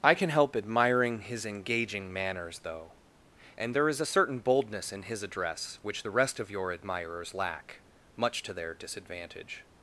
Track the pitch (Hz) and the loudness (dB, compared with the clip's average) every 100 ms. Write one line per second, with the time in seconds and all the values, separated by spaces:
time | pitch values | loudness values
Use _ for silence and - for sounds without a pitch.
0 | 147 175 180 151 143 117 104 113 120 123 | 8 6 4 6 4 2 0 4 6 6
1 | 120 113 101 117 107 101 95 117 113 101 | 4 0 -6 -6 -4 -6 -2 -2 0 -4
2 | 95 92 95 92 85 - 82 80 82 - | -6 -4 -2 -4 -8 -10 -8 -10 -12 -20
3 | - _ - _ - - 117 131 151 143 | -20 _ -20 _ -20 -6 0 2 2 2
4 | 151 196 165 127 127 131 117 104 - 98 | 2 4 4 2 4 4 4 -6 -6 -8
5 | 92 110 98 98 85 80 - - 104 - | -6 -6 -4 -2 -2 -4 -8 -8 -8 -6
6 | 110 107 135 - 101 101 92 87 101 90 | -2 2 2 0 -6 -4 -4 -4 -4 -4
7 | 82 85 85 98 92 78 - - - _ | -4 -8 -8 -4 -4 -4 -12 -20 -20 _
8 | - - 117 - - 90 82 82 87 - | -20 -2 0 0 -8 -8 -8 -8 -10 -12
9 | 85 87 85 90 - - - - | -10 -12 -12 -14 -14 -16 -16 -20